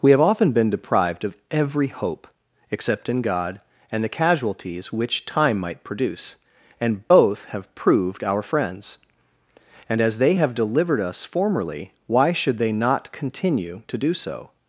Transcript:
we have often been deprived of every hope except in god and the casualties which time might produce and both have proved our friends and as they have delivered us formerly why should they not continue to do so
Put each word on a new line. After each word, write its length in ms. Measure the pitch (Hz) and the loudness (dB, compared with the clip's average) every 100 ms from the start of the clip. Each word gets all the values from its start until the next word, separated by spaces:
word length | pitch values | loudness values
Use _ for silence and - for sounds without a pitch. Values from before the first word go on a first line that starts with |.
we 100 | 139 | 6
have 100 | 139 | 6
often 300 | 165 - 185 | 4 4 2
been 200 | 117 110 | 4 2
deprived 520 | 98 - 110 87 85 | -2 0 0 0 -2
of 140 | 104 - _ | -8 -10 _
every 360 | 151 143 147 139 | -2 -2 -2 -4
hope 400 | - 95 78 - _ _ _ _ | -4 -6 -6 -14 _ _ _ _
except 360 | 104 - 104 - | -4 -2 -2 -2
in 140 | 123 | -2
god 400 | 117 90 87 98 _ _ _ | -2 -2 -4 -8 _ _ _
and 120 | 110 | -4
the 60 | 110 | -4
casualties 840 | - 160 170 117 95 90 87 - | 0 0 2 -2 -6 -8 -10 -6
which 340 | 110 117 - | -4 -2 -4
time 340 | - - 151 104 | -4 0 2 2
might 240 | 87 85 | -4 -8
produce 540 | - 104 123 87 - - _ _ _ _ | -10 -4 -4 -4 -12 -16 _ _ _ _
and 280 | 117 101 - | -2 -2 6
both 380 | 180 113 101 | 6 6 0
have 280 | - 104 95 | -8 -10 -10
proved 480 | - - 123 92 95 | -2 2 4 2 -2
our 180 | 104 101 | -2 -2
friends 560 | - 151 104 95 - - _ _ _ _ _ _ _ - - | -2 -2 -2 -6 -14 -16 _ _ _ _ _ _ _ -20 -4
and 140 | 113 | 0
as 160 | 113 110 | 0 2
they 180 | 131 | 2
have 200 | 190 151 | 4 0
delivered 460 | 120 107 127 175 131 | 0 0 0 0 -2
us 240 | 90 - | -2 -6
formerly 680 | - 165 208 160 82 76 - _ - | -8 -4 -2 -2 -4 -8 -12 _ -2
why 260 | 120 147 | 2 2
should 260 | 175 - 113 | 0 -2 0
they 140 | 113 | 0
not 400 | 107 120 135 - | 0 0 0 -4
continue 680 | - 135 - 185 131 85 92 - | -8 -8 -4 -2 -2 -4 -10 -10
to 100 | 113 | -4
do 160 | 143 | -4
so 360 | 175 - 60 - _ | -4 -8 -10 -14 _